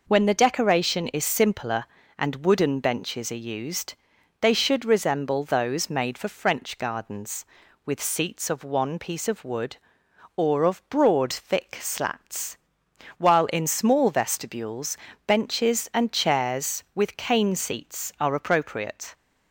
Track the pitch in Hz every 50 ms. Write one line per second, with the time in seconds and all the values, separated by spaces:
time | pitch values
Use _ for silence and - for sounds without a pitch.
0 | _ - 208 208 208 208 208 - 240 254 - - 233 208 175 170 180 - - 180
1 | 170 - - 151 - - - - 220 214 202 - - 117 113 113 117 _ _ _
2 | _ _ _ - 139 143 135 135 147 180 202 190 175 143 139 135 127 131 123 113
3 | - - - 127 113 - 117 117 113 117 110 107 117 147 180 - - - - _
4 | _ _ _ _ _ _ _ _ - 226 233 - - - 269 254 233 226 226 202
5 | - 160 143 143 143 135 139 139 147 - 143 123 120 120 131 165 - - 147 139
6 | 123 123 123 - - 208 - - - 202 160 127 - - - _ 131 120 113 113
7 | 110 - 104 101 104 - - - - _ _ - - _ _ _ _ - 143 -
8 | - - - - 160 180 - - - - 160 135 - 139 139 135 131 139 156 170
9 | - - 170 156 - - 214 - - 131 123 117 117 131 - _ _ _ _ _
10 | _ _ _ _ - - _ - 165 151 147 143 156 175 190 - _ _ - 294
11 | 302 233 175 139 131 123 - - _ - - - - _ - - - - - -
12 | 139 92 - - _ _ - - - - - _ _ _ _ _ _ _ _ _
13 | - - - _ 175 175 170 170 165 - - 165 160 160 - - - 220 254 294
14 | 285 208 151 131 113 - - - - 113 - 117 113 107 113 123 147 - - -
15 | - - - _ _ - 208 220 214 - - - 233 226 233 226 - - - 233
16 | 233 226 - - - 165 143 135 127 123 127 135 147 - - - - _ _ 190
17 | 202 - - - - - 247 226 208 202 190 - - - - - - _ - -
18 | - - - _ 147 143 139 143 - - 180 160 147 - - 113 104 - - -
19 | - - - _ _ _ _ _ _ _